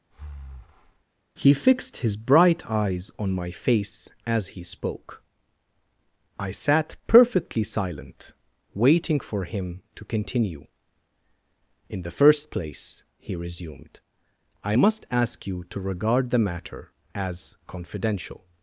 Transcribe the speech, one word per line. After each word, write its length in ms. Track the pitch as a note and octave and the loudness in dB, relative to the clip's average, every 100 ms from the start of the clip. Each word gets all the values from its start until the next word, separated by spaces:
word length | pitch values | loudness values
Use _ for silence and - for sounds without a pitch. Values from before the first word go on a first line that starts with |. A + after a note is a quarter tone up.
| _ _ D2 C#2+ C2+ B1+ - _ _ _ _ _ _ - | _ _ -14 -14 -14 -16 -20 _ _ _ _ _ _ 2
He 140 | C#3 | 4
fixed 440 | C#3+ - B3+ - - | 6 4 2 0 -2
his 200 | A2+ G#2 | -2 -2
bright 480 | A2+ D3 F3+ E3+ - | 4 6 6 2 -2
eyes 420 | A2 G#2 F#2 F#2+ - | 0 0 -2 -6 -4
on 120 | G2+ | -2
my 200 | F#2 F2 | -2 -4
face 580 | - - A2+ G2+ - - _ | -4 2 2 0 -8 -10 _
as 240 | - A2+ F#2 | -4 -2 -4
he 140 | - | -8
spoke. 600 | F2 - F#2+ - - - _ _ _ _ _ _ _ _ _ _ _ - | -10 -6 -6 -6 -14 -20 _ _ _ _ _ _ _ _ _ _ _ -8
I 120 | G2 | -4
sat 460 | - - D3+ D3+ - - | -2 2 2 0 -10 6
perfectly 560 | A#3 B3 F3+ - A#2 | 8 8 2 -2 -2
silent, 720 | G#2 G#2+ F#2 D2+ C#2 - - _ _ _ _ | 0 -2 -2 -6 -12 -16 -20 _ _ _ _
waiting 460 | G2 B2+ E3+ E3+ D3 | 2 4 4 2 -2
for 260 | - G2+ | -2 -6
him 380 | F2 G#2 F#2 F2+ _ - | -4 -4 -6 -8 _ -18
to 60 | |
continue. 640 | - A2 G#2 B2 G#2+ D2+ - _ _ _ _ _ _ _ _ _ _ _ _ | -4 -4 0 0 0 -4 -14 _ _ _ _ _ _ _ _ _ _ _ _
"In 140 | G2 | -8
the 80 | F2 | -8
first 400 | - D3 D3 - | 6 6 6 0
place," 520 | G2 D#2+ D2 - - _ _ | -6 -6 -6 -6 -8 _ _
he 160 | - | -8
resumed, 640 | F2 F2 F2 E2+ C#2 - - _ _ _ _ _ _ | -6 -6 -8 -10 -10 -18 -20 _ _ _ _ _ _
"I 140 | G#2+ | 0
must 320 | A2 G3 - - | 4 4 2 -4
ask 380 | B2 A#2+ - - | 0 0 -2 -6
you 160 | F2+ F2 | -8 -6
to 80 | - | -6
regard 500 | F#2+ F2+ G#2+ B2 B2+ | -6 -2 0 0 2
the 80 | B2 | 0
matter 540 | G2+ F2 - B1+ - _ _ | 0 -2 -8 -14 -14 _ _
as 400 | G2+ F#2+ F2 - - | -6 -6 -4 -10 -12
confidential." 800 | - F2+ E2+ F#2+ A2 G#2 - - _ _ | -12 -12 -8 -4 -2 -2 -6 -14 _ _